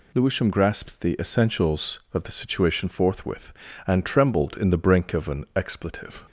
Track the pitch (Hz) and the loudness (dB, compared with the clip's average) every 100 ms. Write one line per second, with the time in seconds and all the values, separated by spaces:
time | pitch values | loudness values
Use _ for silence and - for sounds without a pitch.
0 | _ 127 131 - 113 98 98 107 - - | _ 0 0 2 0 4 2 2 -8 -4
1 | 90 - - - 113 - 82 76 - - | -2 -2 -2 2 2 2 0 0 -4 -8
2 | _ 90 - - - - 87 - 92 - | _ -6 -6 -8 -6 0 0 0 -6 0
3 | 92 95 - - - - - - - 92 | 0 0 -8 -10 -14 -20 -20 -10 0 0
4 | - 143 139 95 69 - 95 87 92 92 | 2 2 4 2 -2 0 0 2 4 4
5 | 87 85 73 71 71 95 - - 85 - | 2 -4 -4 -8 -4 -4 -4 -10 -10 -12
6 | - - - | -16 -18 -20